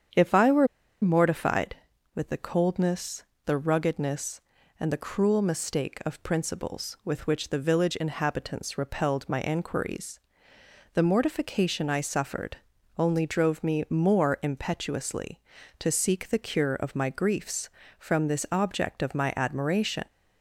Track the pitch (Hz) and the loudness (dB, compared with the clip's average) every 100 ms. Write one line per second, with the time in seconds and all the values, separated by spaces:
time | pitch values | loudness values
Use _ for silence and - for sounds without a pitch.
0 | _ - 170 190 240 285 269 _ _ _ | _ 4 6 6 6 6 4 _ _ _
1 | 190 165 170 160 - - - - _ _ | 4 6 6 4 0 0 -4 -10 _ _
2 | _ - 151 - - 175 180 180 180 180 | _ -8 -6 -6 -2 2 2 2 0 0
3 | - - _ _ - 147 160 160 160 160 | -6 -12 _ _ -4 -2 2 2 2 0
4 | 143 143 - - _ _ _ _ 156 - | -4 -4 -8 -12 _ _ _ _ -2 -2
5 | - - 202 214 196 160 - 151 131 - | -4 0 2 4 2 -2 -2 -2 -4 -6
6 | - - - 165 - - - - - - | -8 -8 -2 -2 0 -6 -8 -8 -10 -8
7 | - 147 - 147 - 147 147 165 175 - | -6 -4 -2 -2 -2 -2 2 2 2 0
8 | 156 - 147 143 - - - - 139 - | -4 0 -2 -2 -8 -10 -8 -6 -6 -2
9 | 151 139 - 135 - 160 - - - - | 0 0 -2 -2 0 -2 -2 -4 -4 -8
10 | - - _ _ _ - - - _ - | -10 -16 _ _ _ -20 -20 -20 _ 2
11 | 170 202 294 - - - 180 - 147 143 | 4 4 2 -2 -4 0 0 0 -2 -2
12 | 139 147 139 - - - _ _ _ - | -2 -4 -4 -6 -8 -12 _ _ _ 0
13 | 170 165 160 - 160 156 160 156 - 160 | 2 2 0 2 2 2 0 -2 0 2
14 | 175 208 143 - 147 135 - 170 - 135 | 4 4 4 0 -2 -4 -4 -4 -4 -6
15 | - - 50 - _ - - _ 165 - | -6 -6 -8 -12 _ -20 -20 _ -2 0
16 | - 185 - 220 - 165 143 135 139 139 | 0 0 -2 -4 -2 -2 0 -2 -4 -2
17 | 135 - 190 202 - - - _ - _ | -4 -2 -2 -2 -4 -10 -10 _ -20 _
18 | - 160 151 147 - 185 202 - 175 - | -2 0 2 -2 -2 0 0 -2 -4 -4
19 | 135 143 139 - 131 135 143 196 214 - | -4 -2 -2 -2 -4 -2 0 0 -2 -6
20 | - _ _ _ | -10 _ _ _